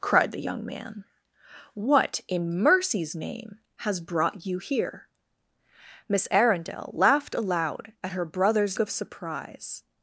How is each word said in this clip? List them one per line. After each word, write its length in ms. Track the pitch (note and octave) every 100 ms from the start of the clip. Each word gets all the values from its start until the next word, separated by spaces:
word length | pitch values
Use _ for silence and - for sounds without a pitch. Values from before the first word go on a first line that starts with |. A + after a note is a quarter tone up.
cried 300 | - F#3+ -
the 100 | -
young 240 | - -
man, 400 | - - - G3+ - _ _ _ - - -
"what, 460 | - A3+ C#4+ - - -
in 300 | F3+ E3+ E3+
mercy's 560 | A#3+ F#4 F4+ G#3+ D#3+
name, 460 | D#3+ D#3+ - - - _ _
has 240 | G#3+ F3+
brought 460 | E3 E3 E3 - F#3+
you 100 | F3+
here?" 500 | - C4+ F3+ - - _ _ _ _ _ _ _ - - _
Miss 180 | G3+ -
Arundel 580 | G3 A#3+ F3 E3 - -
laughed 440 | D#3+ G3 C#4+ -
aloud 580 | A#3 G3+ F3 D#3+ - - _
at 100 | F#3
her 120 | F3+
brother's 540 | E3 F3+ G3 G#3+ G3+ -
of 140 | G#3
surprise. 920 | - - - E3+ D3+ - - - - _ _